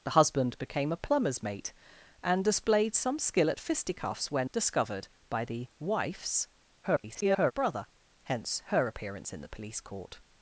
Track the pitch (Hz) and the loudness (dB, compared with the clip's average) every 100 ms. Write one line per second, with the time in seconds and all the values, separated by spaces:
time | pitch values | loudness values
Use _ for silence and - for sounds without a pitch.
0 | - 160 151 143 123 - 151 147 143 165 | 6 6 6 4 0 -2 -6 -2 -2 -2
1 | - 294 185 127 107 101 - - - - | 0 2 2 0 -4 -6 -10 -14 -20 -20
2 | - - 175 185 196 208 - 214 220 - | -20 -6 0 2 2 2 4 4 4 0
3 | - 302 - - 156 - - 320 - 180 | -2 -2 0 2 2 2 -4 -2 -2 -4
4 | - - - 143 127 120 - - 113 98 | -6 -4 -2 -2 -2 -2 0 0 0 -4
5 | - _ _ 113 113 117 127 _ 160 208 | -8 _ _ -4 -2 -6 -8 _ -2 -2
6 | 113 190 - - - _ _ _ - 160 | -2 -6 -4 -4 -4 _ _ _ 0 0
7 | 107 - 196 190 151 - 262 226 - _ | 0 -2 2 4 2 2 -2 -2 -10 _
8 | _ _ - - 90 - - 190 123 - | _ _ -4 -4 -2 -8 0 2 2 -2
9 | 104 98 - 82 71 - 107 110 - 98 | -10 -8 -10 -12 -12 -12 -10 -10 -10 -12
10 | 87 - _ _ | -12 -16 _ _